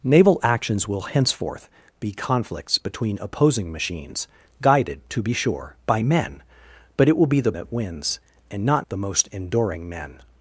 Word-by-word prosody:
Naval 170 +7 +7
actions 110 -3 +1
will 100 -1 -3
henceforth 130 +6 -1 0.3
be 105 - -5
conflicts 125 +3 -1
between 105 -3 -4
opposing 110 - +1
machines, 80 -1 -5 0.3
guided, - - +3
to 115 - -2
be 115 +3 -1
sure, - - -3
by 110 -1 +2
men; 155 +6 0 0.5
but 135 - +6
it 155 - +6
will 165 - +5
be 145 -1 +3
the 115 -4 +1
that - - -11
wins, 85 -9 -3 0.3
and 100 +1 -6
not 150 +3 +2
the - - -6
most 100 0 +2
enduring 95 -3 -3
men. 75 -6 -11
110 Hz, 160 wpm, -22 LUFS, 95-130 Hz, 0.5 s, Naval